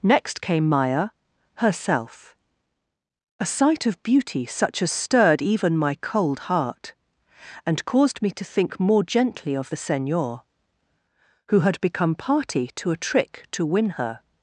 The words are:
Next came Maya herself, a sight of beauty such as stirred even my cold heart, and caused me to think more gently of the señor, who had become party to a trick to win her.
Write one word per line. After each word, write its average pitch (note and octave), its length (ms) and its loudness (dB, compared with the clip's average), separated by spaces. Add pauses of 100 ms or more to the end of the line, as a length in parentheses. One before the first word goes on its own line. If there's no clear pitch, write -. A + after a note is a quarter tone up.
Next - 380 2
came D#3+ 260 0
Maya C#3+ 420 2 (460)
herself, - 800 -2 (1040)
a - 60 -2
sight D4+ 400 2
of A3 160 -2
beauty A3+ 460 0
such - 340 -2
as F3+ 100 -2
stirred F#3+ 500 4
even F#3+ 360 0
my D3 240 0
cold D#3+ 380 -2
heart, D3 540 -4 (720)
and D#3+ 200 -2
caused C4+ 360 2
me G3+ 100 0
to - 120 -12
think - 360 -2
more G3+ 240 4
gently A3+ 520 -2
of C3+ 160 -6
the D#3 80 -6
señor, C3+ 680 -4 (1040)
who G3+ 140 4
had F3+ 200 0
become E3+ 340 0
party C4+ 640 -2
to - 160 -4
a D#3+ 40 -2
trick - 540 -2
to E3 160 -4
win G3 240 0
her. A#2 300 -6 (220)